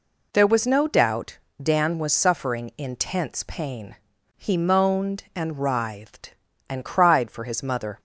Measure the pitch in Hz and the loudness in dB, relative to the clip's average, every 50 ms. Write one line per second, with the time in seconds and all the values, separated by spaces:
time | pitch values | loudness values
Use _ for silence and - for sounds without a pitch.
0 | _ _ _ _ _ _ - 208 208 202 220 226 - 240 262 277 302 302 - 156 | _ _ _ _ _ _ 2 4 4 6 4 2 2 2 2 2 0 2 4 4
1 | 120 113 110 113 - - - _ _ _ _ - 139 156 156 151 151 160 170 165 | 4 4 2 -4 -6 -10 -16 _ _ _ _ -4 0 0 2 2 2 0 0 -2
2 | 156 147 - - - 185 175 - - 131 120 117 120 117 _ - 147 127 123 _ | -2 -2 -2 2 2 2 0 2 -2 -4 -4 -4 -6 -10 _ -8 -8 -8 -6 _
3 | - - - 185 156 120 - - - - - - 160 139 131 117 104 95 92 _ | -6 -4 -2 -4 -4 -4 -6 -12 -12 -10 -8 -6 -6 -6 -6 -8 -10 -12 -16 _
4 | _ _ _ _ _ _ _ _ - - 190 170 170 180 190 190 190 190 190 190 | _ _ _ _ _ _ _ _ -4 -2 0 0 2 2 4 4 4 2 2 0
5 | 196 196 196 196 - _ _ 185 160 160 151 139 139 139 131 120 117 110 107 101 | -2 -4 -6 -8 -10 _ _ -6 -4 -4 -4 -2 -2 0 0 0 -2 -4 -8 -12
6 | 107 - - - - - _ _ _ _ _ _ _ _ 135 131 123 - - - | -16 -20 -20 -20 -20 -20 _ _ _ _ _ _ _ _ -8 -8 -8 -4 2 4
7 | 180 175 165 139 120 - - - 113 120 117 - - 135 127 120 107 107 98 _ | 6 6 6 4 2 -2 -6 -10 -8 -6 -6 -6 -4 -4 -4 -4 -4 -6 -8 _